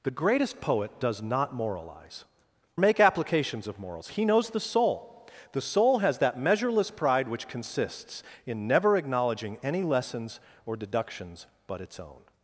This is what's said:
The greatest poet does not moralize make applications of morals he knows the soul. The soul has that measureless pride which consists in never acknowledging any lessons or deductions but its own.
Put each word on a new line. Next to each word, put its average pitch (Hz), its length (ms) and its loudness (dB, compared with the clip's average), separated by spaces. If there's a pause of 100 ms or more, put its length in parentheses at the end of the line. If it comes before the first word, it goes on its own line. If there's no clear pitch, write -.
The 131 80 0
greatest 214 500 0
poet 110 380 0
does 113 220 0
not 127 320 0
moralize 82 720 -6 (520)
make 202 220 4
applications 156 680 4
of 101 120 -8
morals 87 300 -10
he 214 160 -2
knows 220 260 4
the 220 100 -4
soul. - 680 -2 (240)
The 131 80 -2
soul 233 380 2
has 170 200 2
that 127 200 2
measureless 208 520 2
pride 131 380 2
which 113 200 -6
consists - 760 -6 (240)
in 110 200 -4
never 185 300 4
acknowledging 123 680 -2
any 160 200 -2
lessons 123 580 -2 (240)
or 113 120 -6
deductions 101 720 -6 (200)
but 92 140 -8
its - 180 -14
own. 69 260 -18 (180)